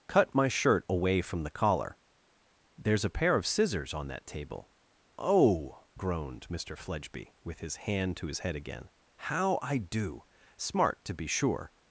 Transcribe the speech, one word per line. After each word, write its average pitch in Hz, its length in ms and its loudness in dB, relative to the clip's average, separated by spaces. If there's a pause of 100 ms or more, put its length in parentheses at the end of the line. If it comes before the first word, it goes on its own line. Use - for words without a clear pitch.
Cut - 280 4
my 135 120 6
shirt 123 420 4
away 92 320 4
from 85 220 -4
the 73 80 -6
collar; 92 460 0 (800)
there's 107 280 2
a 95 100 -2
pair 165 200 2
of 101 100 0
scissors 110 480 0
on 76 140 -4
that 65 180 -10
table. 73 460 -10 (460)
Oh!' 113 680 4 (140)
groaned 78 520 -4
Mister 85 260 -6
Fledgeby, 76 680 -10
with - 160 -10
his 78 160 -8 (120)
hand 95 300 0
to - 100 -6
his 71 120 -6
head 87 160 -4
again. 71 340 -10 (280)
'How 180 440 -2
I 139 160 -2
do 104 460 -4 (340)
smart, - 480 -2
to - 80 -6
be 80 140 -6
sure! - 440 0 (180)